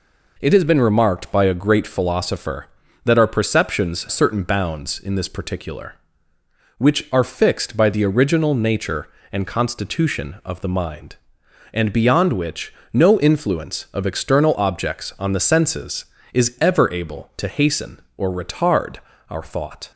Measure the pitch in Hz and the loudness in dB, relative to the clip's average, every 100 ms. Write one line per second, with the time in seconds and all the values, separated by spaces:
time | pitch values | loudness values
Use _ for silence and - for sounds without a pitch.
0 | _ _ _ _ 139 196 156 151 117 107 | _ _ _ _ 4 4 4 4 4 4
1 | 110 90 - 101 98 90 98 107 - - | 2 0 -2 2 2 2 2 2 2 -2
2 | 90 87 - 92 - 69 - _ _ _ | 0 -2 -4 -6 -6 -10 -14 _ _ _
3 | 120 117 113 - 104 160 175 - 90 85 | 2 4 4 2 0 0 0 -2 -2 -4
4 | - - 151 104 87 101 87 78 71 - | -8 0 0 0 -2 -2 -2 -6 -10 -10
5 | 98 98 90 - - 92 - 73 - - | -4 -4 -4 -8 -8 -8 -8 -12 -14 -18
6 | _ _ _ _ _ _ _ _ 131 143 | _ _ _ _ _ _ _ _ 2 2
7 | - 131 120 - 214 - - 107 110 107 | -2 0 0 2 2 2 -6 2 2 2
8 | 101 101 139 165 156 135 110 110 - 78 | 0 2 2 2 2 0 0 -2 -4 -6
9 | - _ _ 101 95 120 120 - 98 - | -8 _ _ -6 -4 -2 -2 -4 -6 -2
10 | 160 - 73 98 - 90 92 92 82 76 | -2 -2 -8 -10 -10 -6 -4 -2 -4 -8
11 | - - _ _ _ _ - 110 110 110 | -16 -20 _ _ _ _ -8 -2 0 2
12 | 113 147 185 104 82 - - - _ 120 | 4 4 2 0 -4 -8 -14 -16 _ 4
13 | 175 220 151 156 110 82 73 - - 101 | 6 6 4 2 0 -4 -4 -12 -8 -4
14 | 95 - - 135 156 - 98 87 80 78 | -4 -4 0 2 4 2 0 -2 -6 -6
15 | - - 98 95 - 160 160 - - - | -12 -6 -4 -2 2 2 2 -4 -8 -12
16 | - _ _ 127 117 - 170 170 120 90 | -12 _ _ -2 -2 0 0 2 0 0
17 | 82 71 - - 98 - 147 - - - | -6 -10 -12 -10 -8 0 0 0 -8 -14
18 | _ - 95 90 85 - 175 143 - - | _ -6 -4 -4 -8 -2 0 0 -2 -14
19 | _ _ _ 80 - 85 76 - - | _ _ _ -10 -6 -8 -8 -12 -20